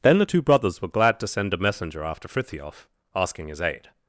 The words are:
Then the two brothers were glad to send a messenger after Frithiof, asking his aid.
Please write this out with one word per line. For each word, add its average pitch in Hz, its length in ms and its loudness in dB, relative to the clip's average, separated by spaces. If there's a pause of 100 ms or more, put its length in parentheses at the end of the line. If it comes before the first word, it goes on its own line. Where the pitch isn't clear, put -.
Then 147 160 6
the 202 80 4
two 175 180 0
brothers 131 380 2
were 92 80 -6
glad 110 320 2
to 104 80 -6
send 101 240 -4
a 98 60 -2
messenger 85 460 -4
after 78 240 -10
Frithiof, 76 580 -10 (280)
asking 90 340 -4
his 76 120 -12
aid. 85 300 -4 (180)